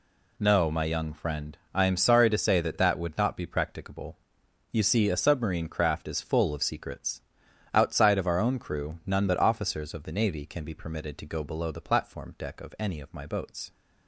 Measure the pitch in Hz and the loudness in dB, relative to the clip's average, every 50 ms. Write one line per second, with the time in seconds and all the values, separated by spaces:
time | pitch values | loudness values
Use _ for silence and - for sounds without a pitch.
0 | _ _ _ _ _ _ _ _ 104 104 104 95 85 78 78 80 80 80 80 80 | _ _ _ _ _ _ _ _ 4 6 6 6 6 4 2 0 0 2 0 0
1 | 80 78 78 - - 82 78 76 73 78 78 _ _ _ - 95 95 95 92 - | -2 -4 -6 -6 -4 -4 -4 -4 -6 -8 -12 _ _ _ 0 2 2 4 2 2
2 | - - 120 120 120 113 104 101 - - 98 87 80 82 78 - 92 90 - - | 4 4 6 6 6 4 2 0 2 2 2 2 2 0 0 2 2 2 2 0
3 | 85 82 - - 104 87 - - 90 - - 90 82 - _ - - - 78 - | -4 -4 -2 0 -2 -2 0 -4 -8 -2 -2 -2 -2 -2 _ -14 -12 -12 -12 -10
4 | - 76 - _ _ _ _ _ _ _ _ _ _ _ - 113 101 - - 117 | -10 -12 -12 _ _ _ _ _ _ _ _ _ _ _ -2 -2 0 2 2 2
5 | 104 101 90 - - 147 147 131 120 101 90 85 82 80 - - 87 80 78 - | 2 2 0 2 2 2 2 2 0 -2 -2 -2 -4 -4 -2 0 0 0 0 -2
6 | _ 80 76 - - _ - 123 104 78 73 73 - - 80 73 - 71 69 - | _ -8 -8 -8 -4 _ 2 2 2 2 0 -4 -4 -6 -6 -8 -8 -10 -10 -8
7 | - - - - _ _ _ _ _ _ _ _ _ _ - 107 113 - - - | -8 -10 -10 -10 _ _ _ _ _ _ _ _ _ _ 2 2 2 4 4 4
8 | 113 104 101 95 85 90 85 90 104 123 131 123 - - 80 73 71 76 82 85 | 4 6 6 4 2 2 2 2 2 0 -2 -4 -4 -4 -4 -4 -4 -6 -8 -8
9 | _ 95 98 98 101 92 90 - 92 107 117 - 98 - - 78 76 76 - 76 | _ -2 0 0 2 2 2 4 4 2 2 2 -4 -4 -4 -6 -6 -6 -8 -8
10 | 76 80 80 98 113 101 78 76 71 - - 85 76 78 80 - - 82 80 80 | -8 -6 -2 0 0 0 0 -2 -8 -6 -8 -6 -6 -6 -8 -8 -8 -6 -6 -4
11 | 73 76 71 - 80 73 - 80 76 67 80 80 85 82 76 78 - - 117 120 | -6 -6 -8 -8 -10 -6 -4 -4 -4 -4 -4 -4 -2 -4 -4 -6 -2 0 0 0
12 | - - - 80 69 71 78 _ 73 69 - - - 76 - - 107 104 87 76 | 0 -4 -12 -12 -12 -12 -10 _ -10 -10 -10 -10 -14 -14 -8 -6 -4 -4 -4 -6
13 | 69 - - 78 71 - 107 98 76 - _ - - - _ _ _ _ _ _ | -8 -10 -10 -10 -8 -6 -6 -6 -6 -8 _ -16 -16 -16 _ _ _ _ _ _
14 | _ | _